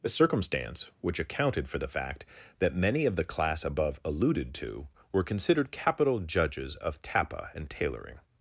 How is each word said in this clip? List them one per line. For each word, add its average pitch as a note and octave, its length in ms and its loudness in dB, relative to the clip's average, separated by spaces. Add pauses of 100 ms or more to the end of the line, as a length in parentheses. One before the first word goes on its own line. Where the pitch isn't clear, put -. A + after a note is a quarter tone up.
A F2 60 2
circumstance, C#2+ 800 2 (120)
which - 180 0
accounted E2+ 480 0
for - 100 -6
the C2+ 100 -2
fact, C2+ 380 -6 (320)
that F2+ 180 2
many A2 300 2
of A2 100 2
the E2 80 2
class D#2 400 0
above D2 400 0
alluded D2+ 520 0
to, A#1 340 -8 (240)
were F#2+ 140 2
considered C3+ 460 2
capital C#3 500 2
judges D2+ 560 -2
of - 240 -6
tappa - 540 -2
and D#2 140 -8
tailoring. B1 500 -6 (220)